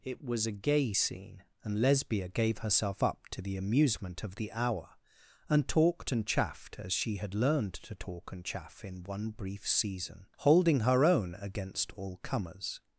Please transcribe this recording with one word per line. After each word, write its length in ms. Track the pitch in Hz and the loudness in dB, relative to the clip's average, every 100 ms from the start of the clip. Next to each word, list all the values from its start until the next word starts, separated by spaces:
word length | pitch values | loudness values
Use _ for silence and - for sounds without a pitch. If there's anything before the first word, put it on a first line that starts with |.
It 200 | 135 123 | -8 -8
was 240 | 135 117 110 | -2 -2 -2
a 40 | |
gay 420 | 101 139 147 131 | -2 2 2 2
scene, 520 | 95 - 95 98 95 _ _ | 0 -2 -4 -12 -18 _ _
and 200 | 107 104 | -4 2
Lesbia 480 | 127 139 - 104 90 | 4 4 2 -2 0
gave 300 | - 113 110 | 0 0 0
herself 440 | 110 - 101 98 | 0 0 0 2
up 240 | 117 - - | 0 0 -12
to 100 | - | -8
the 160 | 95 95 | -4 -4
amusement 680 | 98 123 147 - 92 90 | 2 4 2 0 -6 -6
of 120 | 98 | -8
the 140 | 92 107 | -6 -6
hour, 380 | 113 120 95 - - _ _ - _ - | -2 -2 -2 -6 -20 _ _ -20 _ 0
and 180 | 151 - | 2 4
talked 460 | 160 165 - - | 4 4 2 -4
and 120 | 120 | -2
chaffed 540 | 104 - 92 - - - | 0 0 0 -4 -16 -12
as 140 | 92 | -6
she 240 | - 117 101 | -4 -2 -4
had 180 | 95 | -2
learned 380 | 101 127 156 101 | 0 2 2 -2
to 220 | - - | -6 -12
talk 360 | - - 87 - | -10 -8 -8 -10
and 140 | 90 | -10
chaff 400 | 87 95 85 - | -8 -8 -10 -12
in 180 | 98 92 | -10 -10
one 280 | 90 98 110 | -6 -4 -4
brief 360 | 107 98 101 - | -4 -6 -6 -2
season, 600 | - 107 92 - 82 - _ | -2 -2 -6 -8 -12 -18 _
holding 440 | 147 170 170 143 | 6 8 8 4
her 220 | 113 127 | 4 6
own 320 | 156 160 90 | 6 4 0
against 560 | - 101 98 95 - - | -6 -6 -6 -6 -6 -6
all 220 | - 98 92 | -6 -8 -8
comers. 600 | - 123 85 90 - - _ | -4 -2 -2 -8 -12 -12 _